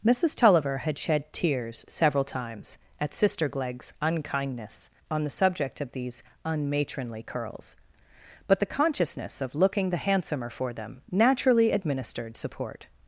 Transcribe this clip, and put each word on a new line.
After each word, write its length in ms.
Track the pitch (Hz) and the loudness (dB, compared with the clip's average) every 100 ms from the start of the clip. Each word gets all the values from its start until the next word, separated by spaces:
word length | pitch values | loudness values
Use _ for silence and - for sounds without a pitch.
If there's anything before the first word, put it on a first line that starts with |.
Missus 300 | 214 247 320 | 4 4 4
Tulliver 460 | - 226 175 143 135 | 6 6 6 2 -2
had 180 | 156 147 | -4 -2
shed 340 | - 151 - | 0 0 -2
tears 540 | - 165 131 117 113 - | -2 0 0 -4 -8 -4
several 360 | - 156 139 | 2 4 4
times 560 | 139 127 117 110 - - _ _ | -2 -4 -6 -8 -8 -8 _ _
at 140 | 147 | -2
sister 340 | - 202 - 143 | 2 2 2 0
Glegg's 460 | 139 127 127 - - | -2 -4 -4 -8 -4
unkindness 880 | 156 170 - 139 139 120 107 - - _ _ | -2 -2 -2 -4 -4 -6 -4 -4 -6 _ _
on 120 | 156 | -2
the 60 | 151 | 0
subject 500 | - 190 175 135 - | 2 2 2 -6 -4
of 120 | 135 | -8
these 320 | 131 123 - - _ | -6 -4 -6 -8 _
unmatronly 800 | 160 156 143 143 143 - 123 113 | -4 -2 0 0 -2 -4 -8 -10
curls, 520 | - 127 110 - - - _ _ _ - - - - | -8 -6 -6 -6 -6 -6 _ _ _ -20 -20 -20 2
but 120 | - | 2
the 60 | |
consciousness 760 | 202 - 320 - 165 - 92 - | 2 0 0 2 0 0 -2 -2
of 120 | 131 | -2
looking 380 | 147 190 - 185 | 2 2 2 0
the 60 | 151 | 0
handsomer 520 | - 196 - 139 120 | 0 2 0 -2 -6
for 240 | - 127 | -6 -6
them 280 | 117 110 117 - | -6 -10 -12 -4
naturally 600 | 185 240 262 262 233 226 | 2 2 4 4 4 4
administered 640 | 196 160 135 - - 113 | 2 0 -2 -2 -4 -4
support. 540 | - 127 - 117 - - _ | -4 -4 -4 -8 -8 -20 _